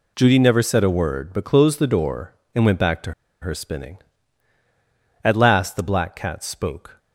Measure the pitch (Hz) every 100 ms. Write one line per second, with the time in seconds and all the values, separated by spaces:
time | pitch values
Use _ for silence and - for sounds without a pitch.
0 | _ - 127 131 127 117 113 117 95 87
1 | 80 67 76 95 - 139 151 147 143 104
2 | 73 62 95 _ _ 120 113 92 90 82
3 | - 80 _ _ 92 78 - 76 65 95
4 | _ _ _ _ _ _ _ _ _ _
5 | _ _ 113 110 117 98 90 - 90 95
6 | 82 - 95 78 - - 87 69 - _
7 | _